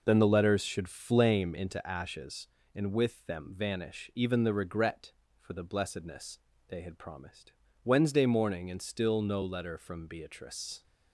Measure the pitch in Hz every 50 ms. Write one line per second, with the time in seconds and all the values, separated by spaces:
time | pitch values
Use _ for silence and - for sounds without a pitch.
0 | _ - 107 110 110 101 104 104 104 104 104 98 - - - 104 92 90 - -
1 | - - 120 120 117 117 107 101 92 87 82 85 95 82 - - - 90 92 87
2 | 90 - - 76 65 - - - - _ _ _ _ _ _ 98 101 98 98 113
3 | 120 117 - - _ - 85 78 71 80 98 92 104 104 98 90 85 - - -
4 | - - _ 123 120 120 123 120 117 113 104 101 98 87 - 107 113 110 - _
5 | - - _ _ _ _ _ _ _ - 90 92 87 85 - 98 98 - - 87
6 | 82 82 - - - - - _ _ _ _ _ _ _ 92 87 85 90 90 _
7 | - 87 80 67 67 - _ - - - _ _ _ _ _ _ _ 117 127 143
8 | 160 151 139 147 135 127 117 113 110 104 95 87 90 92 90 92 - - - -
9 | 113 113 110 110 107 101 101 98 95 92 92 90 85 85 82 78 - - 90 85
10 | 82 80 82 82 78 73 - - - 62 - - - - - - _ _ _ _
11 | _ _